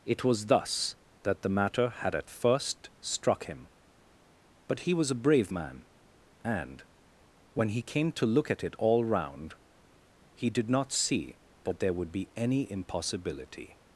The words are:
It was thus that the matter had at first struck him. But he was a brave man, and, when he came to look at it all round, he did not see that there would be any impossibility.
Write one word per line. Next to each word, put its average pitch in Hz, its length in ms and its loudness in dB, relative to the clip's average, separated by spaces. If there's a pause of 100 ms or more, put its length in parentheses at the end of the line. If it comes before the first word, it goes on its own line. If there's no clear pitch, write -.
It 117 180 -2
was 110 240 2
thus - 480 2 (280)
that 98 180 0
the 101 80 -2
matter 101 400 2
had 95 260 -2
at - 140 -4
first - 600 0 (100)
struck - 460 -2
him. 67 260 -12 (960)
But 131 140 -2
he 180 140 2
was 151 160 2
a 127 60 0
brave 120 340 4
man, 73 360 -8 (600)
and, 73 380 -2 (720)
when 110 160 2
he 117 120 -2
came 151 320 0
to - 140 2
look 120 240 4
at 95 120 -2
it 85 140 -6
all 113 280 4
round, 80 500 -2 (800)
he 120 140 -2
did 110 200 0
not 131 240 0
see 73 460 -2 (240)
that 90 160 -4
there 95 140 2
would 87 180 -4
be 95 260 -4
any 127 340 0
impossibility. 87 1080 -8 (160)